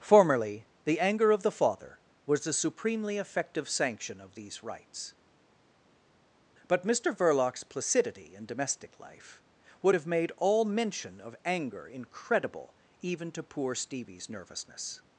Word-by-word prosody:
Formerly 130 - +7 0.2
the 155 +2 +2
anger 215 +4 +5
of 210 -2 +5
the 215 - +2
father 335 +12 0 0.2
was 145 0 +2
the 160 - -2
supremely 210 +7 0
effective 175 -6 -4
sanction 110 -5 -1
of 95 0 -20
these 105 -2 -12
rites, - - -10 1.5
but 180 0 +3
Mister 235 +2 +2
Verloc's 140 - +3
placidity 95 - 0
in 110 +2 -14
domestic 140 +4 -4
life - - -19 0.4
would 190 0 +7
have 170 -4 0
made 170 -1 0
all 210 +5 +4
mention 205 - -2
of 115 +4 -15
anger 175 -2 -3
incredible 125 -3 -3 0.2
even 170 -2 -5
to 160 - -8
poor 135 -5 -4
Stevie's 110 -9 -7
nervousness. - - -9
165 Hz, 135 wpm, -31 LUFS, 125-205 Hz, 1.5 s, Formerly